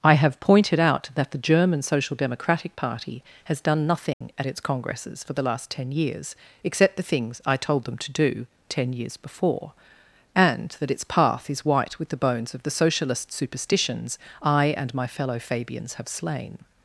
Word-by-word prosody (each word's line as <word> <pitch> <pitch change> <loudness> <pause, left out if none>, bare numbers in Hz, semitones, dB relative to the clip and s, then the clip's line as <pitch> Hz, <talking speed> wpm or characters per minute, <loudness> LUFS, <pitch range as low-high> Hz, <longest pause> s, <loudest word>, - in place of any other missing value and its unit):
I 155 0 +10
have 150 -2 +3
pointed 195 -4 +6
out 160 -4 +3
that 145 0 -1
the - - -6
German 160 +2 +4
Social 145 0 0
Democratic 165 +7 -1
party 120 -2 -6 0.2
has 150 -3 -3
done 155 -1 +2
nothing 160 -3 -2
at 140 - -3
its 130 - -5
Congresses 130 -3 -5
for - - -7
the - - -2
last - - -2
ten 130 -1 -6
years 150 -3 -3 0.3
except 195 0 +4
the 185 - -3
things 120 - -3
I 135 0 +3
told 140 -1 0
them - - -8
to 145 - -6
do 125 -5 +1 0.2
ten 125 -3 -1
years 120 -1 -7
before, - - -3 0.6
and - - +4
that - - -3
its - - -1
path - - +2
is 140 +1 -5
white 145 -2 +2
with 160 - -7
the 150 -4 -6
bones 125 -2 0
of 130 - -11
the 150 - -3
Socialist 155 -5 +1
superstitions - - -1 0.2
I 145 -1 +4
and 140 -3 -2
my 125 -1 -2
fellow 125 -1 -4
Fabians 120 0 -6
have - - -10
slain. - - -6
140 Hz, 185 wpm, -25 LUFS, 125-155 Hz, 0.6 s, I